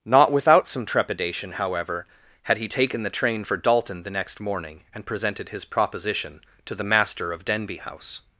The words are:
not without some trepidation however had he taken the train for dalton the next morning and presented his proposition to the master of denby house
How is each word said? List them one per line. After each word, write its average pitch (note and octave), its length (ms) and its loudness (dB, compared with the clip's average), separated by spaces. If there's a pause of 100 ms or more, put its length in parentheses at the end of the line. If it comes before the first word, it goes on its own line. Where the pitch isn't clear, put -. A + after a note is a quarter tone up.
not C3 260 8
without D#3 360 6
some A#2+ 200 -4
trepidation F#2 640 -2
however F2 540 -4 (360)
had - 140 4
he A2 100 -6
taken B2+ 360 0
the G2+ 80 -2
train A2+ 340 -2
for G2+ 140 -2
dalton G2+ 480 2
the G2 80 -8
next G2 280 -6
morning F2 440 -6 (100)
and G#2+ 120 -10
presented G#2 420 -4
his G2+ 160 -10
proposition F#2+ 760 -2 (240)
to - 80 -8
the G2+ 100 -6
master G2+ 480 2
of E2 140 -8
denby G#2+ 320 -2
house - 420 -12 (200)